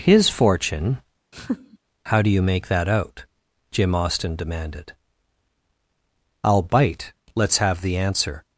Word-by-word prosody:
"His 205 +1 +7
fortune, 95 - +1 1.1
how 110 -2 +2
do 105 - +2
you 95 -1 +3
make 95 0 -1
that 90 -2 0
out?" 105 -4 -2 0.5
Jim 95 -3 +1
Austin 85 -1 -1
demanded. 80 -2 -9 1.5
"I'll 100 -2 +4
bite, 85 - +1 0.2
let's - - +4
have 95 -4 0
the 95 -1 -3
answer." 95 +1 -1
95 Hz, 120 wpm, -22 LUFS, 85-105 Hz, 1.5 s, His